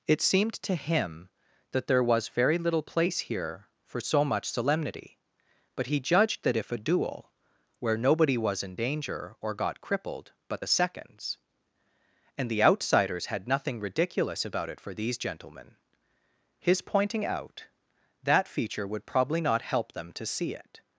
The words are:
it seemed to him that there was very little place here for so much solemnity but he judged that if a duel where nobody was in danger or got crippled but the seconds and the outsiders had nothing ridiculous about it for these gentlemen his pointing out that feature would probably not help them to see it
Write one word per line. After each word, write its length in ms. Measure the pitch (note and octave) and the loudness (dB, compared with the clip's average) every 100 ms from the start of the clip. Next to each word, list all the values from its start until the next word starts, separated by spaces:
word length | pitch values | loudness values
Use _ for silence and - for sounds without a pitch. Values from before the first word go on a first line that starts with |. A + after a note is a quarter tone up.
| - | 2
it 140 | D#3 | 2
seemed 320 | - F#3+ A3 - | 4 2 2 -2
to 120 | - | -2
him 540 | F3 - D#3+ F2+ D#2+ F#2 _ _ _ _ | -2 2 0 0 -6 -16 _ _ _ _
that 160 | C3+ B2+ | -4 2
there 160 | C3 | 4
was 240 | A#2+ A#2 - | 6 4 2
very 300 | - C3 E3+ | 2 2 2
little 260 | E3+ E3 | 0 -2
place 360 | - D#3+ F3 - | -2 0 0 -2
here 460 | - G#2+ D#2+ F2+ - _ | -4 -4 -4 -8 -16 _
for 180 | _ B2 | _ -8
so 240 | - D3 | 0 2
much 240 | D3 G#2 - | 2 0 -2
solemnity 720 | - A#2+ D#3 C#3 - - _ _ _ _ _ _ | -2 0 0 -2 -8 -14 _ _ _ _ _ _
but 120 | - B2 | -6 -2
he 120 | C#3+ | -2
judged 440 | - F3 A3 - | 2 4 4 2
that 140 | C#3 A2+ | 0 0
if 140 | - | -2
a 60 | A#2 | -6
duel 520 | A2+ F3 A2 - - _ _ _ _ _ | 0 0 0 -4 -14 _ _ _ _ _
where 180 | A#2 A2+ | -2 2
nobody 400 | B2+ D#3 D3+ B2 | 4 4 4 2
was 260 | G#2+ G2 | 0 -2
in 120 | F#2+ | -6
danger 640 | F#2 A#2+ D3+ G#2 D#2+ F2 - | -4 -4 -4 -4 -6 -8 -8
or 140 | A2 | -8
got 260 | G2+ F#2 - | -2 -2 -2
crippled 520 | - G3 - C#2 - _ _ | -4 -4 -2 -8 -10 _ _
but 160 | - | -6
the 80 | F#2+ | -2
seconds 720 | - F3 - - - - - _ _ _ _ _ _ _ _ _ - | 0 0 -4 -16 -14 -12 -12 _ _ _ _ _ _ _ _ _ -6
and 120 | B2 | -2
the 140 | G#2+ | 6
outsiders 640 | A#2 G#3 - A#2 F#2+ F2+ - | 6 6 4 2 2 -4 -4
had 200 | G#2 G#2 | -6 -2
nothing 320 | C#3 - A#2+ | -2 -2 -4
ridiculous 640 | G2+ B2 F3+ - B2+ E2+ | -2 0 0 0 -2 -2
about 240 | G#2+ G2 E2 | -4 -4 -4
it 120 | D2+ | -8
for 120 | - | -10
these 240 | F#2+ A2+ A#2+ | -4 -4 -2
gentlemen 600 | G#2 D#2+ D#2 D2 A#1+ _ _ _ _ _ _ _ _ _ | -6 -8 -12 -16 -18 _ _ _ _ _ _ _ _ _
his 220 | - F#3 | 0 0
pointing 440 | - G3 G3+ A3 | 2 0 0 -2
out 400 | G#3 E2+ C#2 - - _ _ _ _ _ | -2 -4 -6 -16 -20 _ _ _ _ _
that 240 | C3+ D#3+ F#3+ | 2 2 2
feature 400 | - A2 - G2 | -2 -2 -4 -4
would 180 | G#2 | -6
probably 340 | - C3 C3 D#3+ | -2 0 2 0
not 220 | D#3 A2+ | 2 0
help 320 | - B2+ - | 2 -2 -2
them 180 | F2+ E2+ | -8 -10
to 140 | - | -8
see 280 | A2+ - E3 | -6 -4 -4
it 280 | - - - _ | -6 -12 -20 _